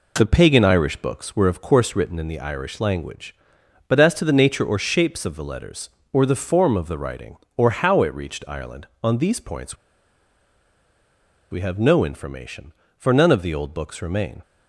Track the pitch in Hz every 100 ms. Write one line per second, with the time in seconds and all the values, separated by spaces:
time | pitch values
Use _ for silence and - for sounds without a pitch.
0 | _ - 110 - 170 131 98 92 73 -
1 | 64 - - - 92 87 - 135 113 101
2 | - 82 80 80 73 67 67 - 107 90
3 | 69 - - _ _ _ _ _ _ 131
4 | 156 - 160 139 135 - - 101 - -
5 | 170 - 92 78 71 65 50 - - _
6 | _ 135 135 139 - 170 175 101 80 76
7 | 69 64 57 - _ - 120 101 180 190
8 | 85 67 71 - - 71 62 65 - _
9 | 113 117 180 233 - 65 64 - _ _
10 | _ _ _ _ _ _ _ _ _ _
11 | _ _ _ _ _ 90 95 92 120 170
12 | 80 67 71 67 62 - 80 _ _ _
13 | 135 127 170 120 87 76 73 80 76 -
14 | 82 98 82 - - _